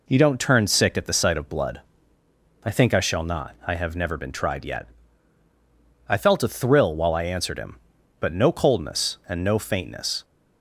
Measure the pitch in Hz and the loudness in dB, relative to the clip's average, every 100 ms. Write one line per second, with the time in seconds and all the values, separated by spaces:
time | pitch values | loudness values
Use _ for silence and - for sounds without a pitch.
0 | _ 135 151 127 - 127 104 - 101 - | _ 4 4 2 4 4 4 2 2 0
1 | - 85 92 78 73 76 67 - _ _ | -2 0 2 0 -4 -4 -4 -6 _ _
2 | _ _ _ _ _ _ 110 101 120 98 | _ _ _ _ _ _ -4 2 4 4
3 | - 85 82 82 67 - - 85 85 82 | 0 -2 -2 -4 -6 -10 -6 -4 -4 -2
4 | 85 78 69 - 82 71 65 62 - - | -4 -4 -8 -4 -4 -4 -6 -8 -10 -20
5 | _ _ _ _ _ _ _ _ _ _ | _ _ _ _ _ _ _ _ _ _
6 | - 104 202 196 117 - 123 143 98 78 | -4 0 2 2 0 -2 4 4 4 2
7 | 82 82 85 90 - 67 50 - _ _ | 0 0 -2 -4 -6 -8 -12 -16 _ _
8 | _ _ - 85 139 - 151 110 76 - | _ _ -4 2 2 4 2 2 -4 -6
9 | - - - 87 92 107 - 98 65 - | -6 -8 -8 -2 0 0 -2 -4 -4 -10
10 | - - _ _ _ _ | -8 -8 _ _ _ _